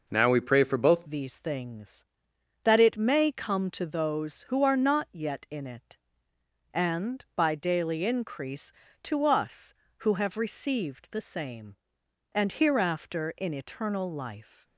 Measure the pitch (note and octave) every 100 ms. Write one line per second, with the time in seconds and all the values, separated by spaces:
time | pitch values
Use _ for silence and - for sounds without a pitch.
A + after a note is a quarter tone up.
0 | _ G#2+ A#2+ B2 B2 C#3 C3+ C3 C3+ E3+
1 | D3+ D3 C3 - E3 C3+ B2 A2 G#2 -
2 | _ _ _ _ _ _ A3+ A3 A3+ A3
3 | A3 D4+ D#4 - - G3 F#3 - E3+ E3
4 | D#3 D3+ D3+ - - C4+ C#4 C4 C4+ D4
5 | - E3+ D3+ C#3 - D3+ C3+ A#2+ _ -
6 | _ _ _ _ _ _ _ - F3 E3
7 | G#3+ C4 - - D#3+ D#3 F3+ F3 E3 D#3+
8 | G3 B3 A3 - C3 C#3 - _ _ _
9 | - D4 D4 G#3+ G#2+ - - _ _ _
10 | A3 F#3 G3+ G#3+ A3+ - - B3+ E3 C3
11 | - G#3+ - F3+ C#3 A#2 G#2+ G2 _ _
12 | _ _ _ G#3 G3+ - D#4 C4+ F3+ D#3
13 | - E3+ D#3 - F#3 C#3+ - - G#3+ G3+
14 | F#3 D3+ B2 G#2 - - _